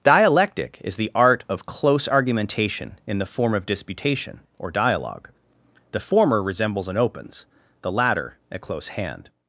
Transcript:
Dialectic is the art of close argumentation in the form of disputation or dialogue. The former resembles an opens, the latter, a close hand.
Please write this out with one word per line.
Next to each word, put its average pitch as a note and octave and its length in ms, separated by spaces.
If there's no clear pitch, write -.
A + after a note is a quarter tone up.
Dialectic D#3 800
is - 120
the A2 180
art B2 340
of - 200
close C#3+ 400
argumentation A2 960
in G2+ 140
the G2 80
form A#2 260
of F#2+ 140
disputation - 720
or F2 140
dialogue. D#2 600
The G#2+ 80
former D#3 420
resembles G2 460
an F#2 80
opens, A2+ 500
the F#2 100
latter, G2+ 460
a F#2 80
close - 320
hand. D2 400